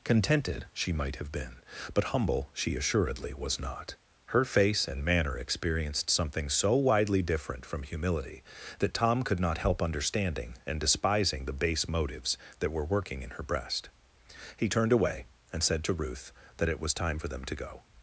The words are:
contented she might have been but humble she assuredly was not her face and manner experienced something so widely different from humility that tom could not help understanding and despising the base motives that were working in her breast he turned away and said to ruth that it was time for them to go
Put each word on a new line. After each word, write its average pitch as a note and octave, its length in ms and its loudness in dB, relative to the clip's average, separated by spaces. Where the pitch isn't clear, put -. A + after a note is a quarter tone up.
contented A#2 680 2
she - 180 -2
might C#2+ 260 -2
have C#2+ 140 -6
been C2+ 260 -6
but - 120 4
humble E2 480 0
she - 220 -2
assuredly C#2 580 0
was C2+ 260 -4
not - 360 -6
her B2+ 180 4
face G#2 420 4
and C#2 180 -4
manner D#2 320 2
experienced D#2 720 -2
something D2+ 400 0
so G2+ 260 2
widely G#2+ 460 4
different D#2 440 -2
from D2 180 -6
humility D#2 600 -2
that G2 140 2
tom A#2 300 2
could F#2+ 160 0
not E2+ 180 2
help - 240 2
understanding D#2 840 -2
and D#2 140 -2
despising F#2+ 680 2
the C#2 80 -2
base D#2+ 340 0
motives D#2+ 500 -2
that D#2 120 0
were D#2 140 -2
working E2+ 360 -2
in C2 100 -10
her - 120 -10
breast C#2+ 460 -4
he A2 120 2
turned A2+ 240 4
away G#2 320 2
and E2 80 -2
said D#2+ 220 2
to G2+ 100 0
ruth C#2 380 -6
that E2 120 2
it D2+ 100 -2
was D#2 140 -2
time D#2+ 260 -2
for D#2 100 -6
them C2 180 -6
to D2 100 -6
go C2 280 -10